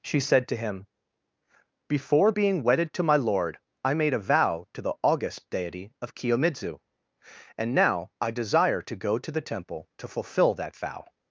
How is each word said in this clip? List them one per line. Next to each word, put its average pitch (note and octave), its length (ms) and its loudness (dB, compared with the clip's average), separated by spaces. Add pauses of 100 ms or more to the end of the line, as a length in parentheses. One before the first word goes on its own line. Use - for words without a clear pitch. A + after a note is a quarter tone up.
She - 160 0
said C3 280 4
to C3 80 -2
him: G#2 320 -6 (1000)
"Before D3+ 440 4
being G3 340 0
wedded C#3 300 2
to F3+ 100 -2
my D3+ 140 4
lord, G2 420 0 (240)
I C#3 120 0
made D#3 180 0
a A#2+ 60 0
vow G2+ 540 0
to - 80 -8
the F#2+ 120 -2 (100)
August B2+ 480 -2
Deity F2+ 400 -6 (100)
of - 140 -10
Kiyomidzu; A#2+ 640 -2 (800)
and A#2 180 -2
now A#2 360 2 (100)
I A#2 100 0
desire A#2 500 2
to G2 220 -10
go A2 160 0
to C#3 120 -8
the D#3 100 -4
temple F2 560 -10
to G2 100 -12
fulfill A#2+ 460 0
that E2 220 -6
vow." - 320 -10 (240)